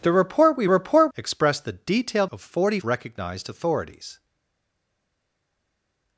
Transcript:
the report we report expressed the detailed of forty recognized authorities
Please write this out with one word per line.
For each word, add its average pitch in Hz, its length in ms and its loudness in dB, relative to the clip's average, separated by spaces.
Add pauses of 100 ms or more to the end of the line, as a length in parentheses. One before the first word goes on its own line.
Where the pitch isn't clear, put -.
the 175 80 2
report 190 460 4
we 233 100 0
report 269 520 4
expressed - 480 -2
the 113 60 -6
detailed 202 580 -2
of - 160 -16
forty 196 420 -2
recognized 101 640 -6
authorities 107 720 -6 (2000)